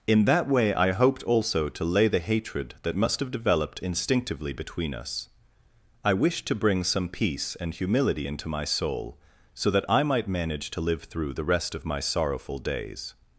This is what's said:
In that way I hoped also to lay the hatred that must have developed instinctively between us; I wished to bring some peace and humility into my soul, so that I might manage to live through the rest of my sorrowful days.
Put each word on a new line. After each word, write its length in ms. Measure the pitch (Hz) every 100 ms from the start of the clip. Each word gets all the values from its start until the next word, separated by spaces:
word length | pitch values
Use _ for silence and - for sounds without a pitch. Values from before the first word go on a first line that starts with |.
| -
In 180 | 107
that 220 | 107 170 127
way 260 | 131 107
I 180 | - 95
hoped 320 | 95 127 131
also 460 | - 117 104 82 76
to 160 | -
lay 220 | 85 95 110
the 120 | 98
hatred 560 | 82 110 - 71 65 -
that 120 | 85
must 240 | 90 113 -
have 120 | 131
developed 480 | 123 113 82 76 -
instinctively 720 | 92 85 - 127 120 71 71
between 420 | 67 76 - 82
us; 340 | 60 62 - - _ _ _ _ _ _ _
I 100 | 104
wished 340 | 98 160 - -
to 80 |
bring 280 | 110 107 92
some 240 | 90 95 90
peace 480 | - 104 69 - -
and 140 | 85
humility 540 | 78 92 123 123 76 71
into 220 | 76 80
my 160 | 76
soul, 540 | 73 - 80 62 57 - _ _ _
so 160 | - 110
that 160 | 98 -
I 140 | 117
might 240 | 147 131 101
manage 420 | 90 82 76 -
to 100 | -
live 220 | 82 82
through 300 | - 82 73
the 100 | 67
rest 320 | 76 87 - 82
of 100 | 78
my 140 | 71
sorrowful 600 | - 87 76 67 - 69
days. 540 | 67 65 52 50 - - _